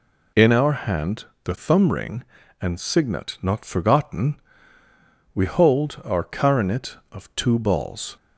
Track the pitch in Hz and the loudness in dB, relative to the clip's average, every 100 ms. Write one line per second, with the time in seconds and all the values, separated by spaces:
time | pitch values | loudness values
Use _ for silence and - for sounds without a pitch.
0 | _ _ _ - 113 120 143 143 - 85 | _ _ _ 4 6 6 2 -2 -4 -2
1 | 78 110 - _ - - - 180 185 73 | -2 -6 -10 _ -8 -8 2 4 4 0
2 | 55 120 - - _ _ 90 87 - 175 | -6 -12 -14 -20 _ _ -4 -4 -2 -2
3 | 135 73 - - 95 104 - 92 98 143 | 0 -6 -8 -6 -4 -4 -4 -2 2 2
4 | - 73 131 - _ _ _ _ _ _ | 0 -4 -4 -4 _ _ _ _ _ _
5 | _ _ _ 104 92 - 165 131 151 - | _ _ _ -2 -2 4 4 4 -2 -8
6 | - 90 - - 143 139 92 117 - - | -4 -4 -4 -2 0 2 0 -2 -6 -20
7 | _ - - - 123 117 107 82 - - | _ -18 -12 -4 0 0 2 0 -2 -10
8 | - - _ | -14 -16 _